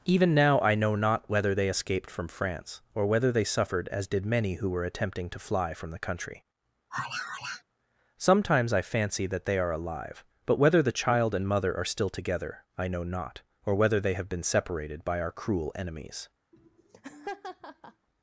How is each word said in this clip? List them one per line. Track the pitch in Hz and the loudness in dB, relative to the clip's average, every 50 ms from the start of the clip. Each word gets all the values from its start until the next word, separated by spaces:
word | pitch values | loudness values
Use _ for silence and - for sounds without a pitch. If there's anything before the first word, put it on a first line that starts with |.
| _ | _
Even | - 180 180 185 175 156 | 2 4 6 6 6 6
now | 147 147 147 143 123 | 6 6 6 6 6
I | - 107 107 | 4 4 4
know | 107 107 107 107 | 4 4 2 2
not | 104 107 107 113 - - - | 2 2 2 2 0 0 0
whether | 104 104 101 101 98 | 0 2 4 4 2
they | 101 98 95 | 2 2 2
escaped | 92 - - - 95 90 - - | 0 -2 -2 0 -2 -2 -2 -4
from | - - 87 | -8 -6 -6
France, | 82 - - 98 95 85 - - - - - _ _ _ | -6 -4 -4 -4 -4 -4 -6 -10 -14 -18 -18 _ _ _
or | 110 101 | -2 0
whether | 101 110 113 127 127 | 2 2 4 4 4
they | 117 117 104 | 4 2 2
suffered | - - 123 104 - 98 90 85 - | 2 0 0 0 0 0 -2 -2 -2
as | - 101 95 | -4 -6 -2
did | - - 98 95 | -2 -2 -2 0
many | 107 117 120 107 95 90 | 0 0 0 0 0 -2
who | - - 95 | -2 -2 -2
were | 90 90 87 | 0 0 -2
attempting | 90 - - 113 95 - 92 90 87 | -4 -2 -2 -4 -4 -2 -6 -6 -6
to | - 92 | -8 -12
fly | - - 107 95 90 82 80 | -6 -2 0 0 0 -2 -4
from | - - 82 | -8 -10 -10
the | 82 82 | -10 -8
country. | - - 90 90 - - - - _ _ _ _ _ _ _ _ _ _ - - - - - 1077 - - - - - - - - _ _ _ _ _ _ _ _ _ _ _ | -6 -6 -6 -6 -8 -12 -12 -16 _ _ _ _ _ _ _ _ _ _ -8 -8 -8 -6 -6 -8 -8 -8 -12 -12 -10 -12 -12 -12 _ _ _ _ _ _ _ _ _ _ _
Sometimes | _ - - 190 208 202 - 165 131 117 117 | _ 4 4 4 4 4 4 2 2 4 2
I | 107 92 | 0 0
fancy | - - - 113 104 98 - - 98 | 0 0 0 0 0 0 -2 -4 -2
that | 90 95 90 _ | -2 -2 -4 _
they | - 98 92 | 0 0 0
are | 90 87 | 0 0
alive, | 82 78 85 85 82 69 - - - - - _ _ _ _ | -2 -4 -4 -6 -6 -8 -10 -12 -14 -16 -20 _ _ _ _
but | - 123 - | 0 2 6
whether | 139 156 175 170 | 6 6 6 6
the | 143 127 | 4 4
child | - - - 127 120 120 117 113 101 | 0 0 0 2 2 2 2 0 0
and | 92 98 | -2 0
mother | 98 101 101 92 92 - | 2 0 2 2 0 -2
are | 90 92 | -2 -4
still | - - - 107 92 | -6 -2 -2 -2 -2
together | - - 90 98 90 82 78 76 - - _ _ _ | -2 -6 -4 -4 -4 -4 -4 -8 -10 -14 _ _ _
I | - 92 92 | -6 -4 -4
know | 90 87 85 | -4 -4 -4
not, | 87 90 92 82 - - - _ _ _ _ _ | -4 -6 -6 -6 -8 -12 -18 _ _ _ _ _
or | 107 101 | -2 2
whether | 98 107 107 110 101 | 4 4 4 4 2
they | 95 98 92 | 2 0 -2
have | 92 90 - | -2 -4 -6
been | 90 85 | -6 -4
separated | 82 - - 107 - - 90 80 76 73 76 78 - | -4 0 0 0 0 0 -6 -6 -6 -8 -10 -8 -4
by | 87 87 87 | -4 -2 -2
our | 85 82 | -4 -6
cruel | - - - - 104 85 78 73 - | -8 -8 -4 -2 -2 -2 -2 -4 -6
enemies. | - 95 85 80 78 65 - - - - _ _ _ _ _ _ _ _ - _ _ _ _ - - _ 277 - - - 403 381 403 - 381 - _ - 285 285 _ - 262 _ _ _ _ _ _ | -8 -8 -8 -8 -10 -12 -12 -14 -16 -16 _ _ _ _ _ _ _ _ -20 _ _ _ _ -20 -20 _ -20 -20 -12 -10 -10 -10 -10 -12 -16 -16 _ -18 -20 -20 _ -20 -20 _ _ _ _ _ _